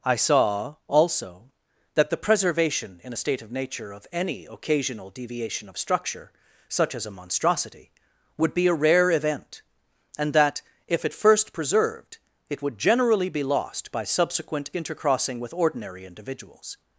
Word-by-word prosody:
I 130 -1 +2
saw, 105 +3 +2
also, 145 - +2 0.5
that 150 -1 +3
the - - -2
preservation 165 - +1
in 125 - -10
a 120 - -1
state 130 - -2
of 110 +1 -17
nature 130 -5 -6
of 100 0 -16
any 175 +2 -4
occasional 130 -10 -3
deviation 120 -2 -7
of 95 - -15
structure, - - -2 0.4
such - - +1
as - - -2
a 105 - -10
monstrosity, 90 -2 -1 0.5
would 160 0 +1
be 180 0 +1
a 175 - +4
rare 170 +3 +5
event; 150 -2 -2 0.6
and 150 0 -2
that, 150 -2 +4 0.3
if 170 - -1
at - - -1
first 215 0 +5
preserved, 455 +1 -1 0.3
it 145 -1 -7
would 140 -6 -4
generally 225 - +3
be 150 -5 -4
lost 140 +1 -3
by - - -4
subsequent 145 -2 +1
intercrossing 140 -6 0
with 120 0 -8
ordinary 160 - -3
individuals. 130 +9 -12
145 Hz, 150 wpm, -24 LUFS, 120-170 Hz, 0.6 s, rare